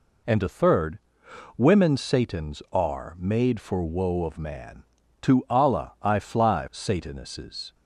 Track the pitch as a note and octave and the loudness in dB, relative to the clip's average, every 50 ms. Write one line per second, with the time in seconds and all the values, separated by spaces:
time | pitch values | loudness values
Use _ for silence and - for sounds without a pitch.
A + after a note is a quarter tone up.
0 | _ _ _ _ _ - A2 G#2 F#2+ F2 - - F3 F3+ D#3 G2 D#2 D#2 D#2 - | _ _ _ _ _ 0 0 0 0 -2 -2 0 2 4 4 2 0 -4 -6 -10
1 | _ _ _ _ _ - - - - - - - A#2 D3+ G3+ G#3 F#3 E3 C#3+ B2 | _ _ _ _ _ -20 -20 -20 -20 -18 -4 2 4 6 6 6 6 4 2 0
2 | - - - B2+ A#2+ - - E2+ D#2 D2+ C#2+ - - _ - F#2+ F2 D2+ C#2+ B1+ | 0 0 0 0 0 0 -4 -8 -6 -8 -10 -12 -16 _ -2 0 0 0 -2 -6
3 | - D#2+ D#2+ F2+ F2+ F#2+ G#2+ A#2 B2 B2+ B2 A2 - - G2+ F2+ F2 D#2+ D#2+ F2+ | -10 -14 -12 -6 -2 -2 0 2 2 0 0 -2 -4 -4 -4 -2 -2 -2 -2 -2
4 | F#2 F2+ F2 F2 E2+ D#2+ - - D#2 D2+ C#2+ B1 A#1+ - - - - _ _ _ | -2 0 0 -2 -2 -4 -6 -8 -8 -8 -8 -10 -14 -16 -18 -20 -20 _ _ _
5 | _ _ _ _ - - C3 B2+ - _ A#2 B2+ D3 C#3+ A2 D#2+ C2 - _ _ | _ _ _ _ 2 4 4 4 4 _ 2 2 4 4 2 0 -4 -8 _ _
6 | - G2+ G#2+ G2+ - - - A#2 A2+ A2+ G2 D#2 C2+ C2 - - - - G2+ E2+ | 0 0 0 0 -2 -2 0 2 2 2 2 0 -4 -8 -14 -10 -4 -4 -4 -4
7 | D#2 D2 C#2 C2+ A#1+ - - - D#2 - - - - - _ _ _ | -4 -8 -12 -12 -12 -14 -14 -14 -16 -14 -14 -16 -16 -16 _ _ _